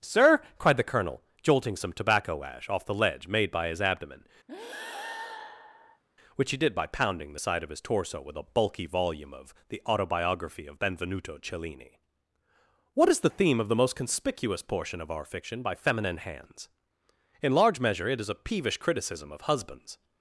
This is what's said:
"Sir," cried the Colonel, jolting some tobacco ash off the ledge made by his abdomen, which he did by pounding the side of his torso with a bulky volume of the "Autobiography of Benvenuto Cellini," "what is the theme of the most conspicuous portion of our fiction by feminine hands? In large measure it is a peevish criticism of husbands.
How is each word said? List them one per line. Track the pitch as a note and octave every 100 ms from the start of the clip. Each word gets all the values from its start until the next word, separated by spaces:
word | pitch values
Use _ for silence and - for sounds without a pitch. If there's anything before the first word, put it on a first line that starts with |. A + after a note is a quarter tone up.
"Sir," | - G#3+ C#4+ D#4 - _
cried | E3 B2+
the |
Colonel, | - A#2+ F2+ B1+ _ _
jolting | - C3+ B2
some | F#2+ F#2
tobacco | - A2 G#2+ - D#2
ash | C#2 B1 -
off | G2 -
the |
ledge | G2+ G#2+ C2+ E2+
made | A2 G2
by | E2+ E2+
his | E2
abdomen, | G2 F2+ D2 C2+ _ - - F4 A#4+ G5+ B5 - A5+ A5+ A#5 A5 - - - - - _ _ _ _
which | - C3+
he | C3+
did | D#3
by | F#2+ D#2
pounding | - A#2 F2 D2
the | D2
side | - E2+
of | D2
his | D2+
torso | - A2 F2 D2+
with | C#2 D2+
a |
bulky | - A#2+ G#2+ - E2
volume | F2+ F2+ D#2 C#2+
of | C2 C#2 - _
the | G#2
"Autobiography | - G#2+ F2+ F2 F2 F2+ E2 - D2
of | D2
Benvenuto | G2 F2+ F2+ F#2+ - D2
Cellini," | - F2 E2 C#2 B1 _ _ _ _ _ _ _ _ _ _
"what | - E4+
is | E4
the | D#3
theme | - F#3+ A#2
of | G#2
the | A2+
most | B2 -
conspicuous | B2+ - C#4 - A#2 F2
portion | - F#2 D#2+ F2
of | D#2+
our | D#2+
fiction | D2 F2+ - A#2
by | A#2
feminine | F2+ D3+ A2+ G2+ E2
hands? | F#2+ C#2 C2 - - _ _ _ _ _ _ _
In | D3
large | C#3 A3+ D#3+
measure | A#2+ F2+ A2+
it | B2+
is | G#2
a |
peevish | - - F3 A#2+ -
criticism | - - - E2+ D2
of | D2+
husbands. | - D3 G2+ C2 - - _ _